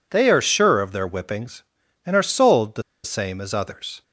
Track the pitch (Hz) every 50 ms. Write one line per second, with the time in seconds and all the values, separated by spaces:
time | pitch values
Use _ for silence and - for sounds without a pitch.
0 | _ _ - 202 262 254 190 135 - - - - 208 202 139 101 98 95 92 98
1 | 95 90 90 92 90 - 107 104 117 120 - - _ _ _ _ _ _ _ _
2 | _ 175 185 202 - - - - 262 247 180 120 110 107 - - - _ _ _
3 | - - - 113 101 95 92 95 98 95 - 104 95 - - - - - - -
4 | _ _